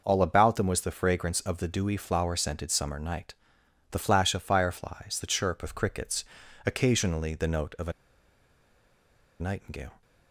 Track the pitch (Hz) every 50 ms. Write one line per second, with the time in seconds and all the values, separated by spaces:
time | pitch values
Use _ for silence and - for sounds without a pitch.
0 | _ 101 98 95 92 82 - 98 107 117 110 - 101 92 90 - - 87 - -
1 | - 92 90 87 - 85 87 - - 95 87 - 92 85 - 98 98 101 104 95
2 | - - 92 85 87 87 85 - - 78 76 - 71 71 - - 76 73 71 73
3 | 76 82 87 78 - - - _ _ _ _ _ _ _ _ _ _ _ - 92
4 | - - 104 95 92 - - 92 - - 101 95 90 90 87 - - - - -
5 | - 104 - - - - - - 104 95 82 - - - - - - 98 - -
6 | - - - - - - - - - - - - - 117 - - - 127 117 -
7 | - 92 82 80 80 78 80 - 82 80 82 78 73 - - - 85 82 - _
8 | _ _ _ _ _ _ _ _ _ _ _ _ _ _ _ _ _ _ _ _
9 | _ _ _ _ _ _ _ _ 82 92 98 95 - - - 71 67 - - _
10 | _ _ _ _ _ _